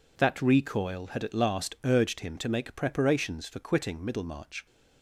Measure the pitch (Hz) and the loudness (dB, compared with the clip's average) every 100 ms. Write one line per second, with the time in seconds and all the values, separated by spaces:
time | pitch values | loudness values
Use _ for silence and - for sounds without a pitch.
0 | _ - 131 - 127 135 139 113 92 92 | _ 0 0 4 6 6 4 -4 -2 -6
1 | 92 - 113 110 117 95 - - 127 127 | -6 -6 -4 0 0 0 -6 -4 2 4
2 | 113 - 90 80 120 113 - - 135 - | 4 -2 -8 -6 -2 -2 -4 -4 -4 2
3 | 135 147 - 120 - 98 - 165 - 82 | 2 2 0 -6 -8 -12 -2 -2 -2 -6
4 | 98 113 85 73 - - - _ _ _ | -6 -4 -6 -8 -12 -14 -16 _ _ _